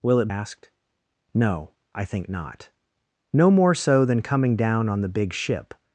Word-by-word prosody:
"Will 125 +1 +3
it 110 -2 -1
asked. 105 0 -9 0.6
"No, 100 -9 -1 0.2
I 100 - -6
think 95 -2 -7
not. 95 -4 -11 0.6
No 160 +6 +6
more 185 -2 +6
so 135 -3 +4
than 120 -3 +1
coming 130 -2 +1
down 115 0 0
on 100 0 -2
the 100 - -3
big 100 0 -3
ship. - - -5
115 Hz, 170 wpm, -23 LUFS, 100-130 Hz, 0.6 s, No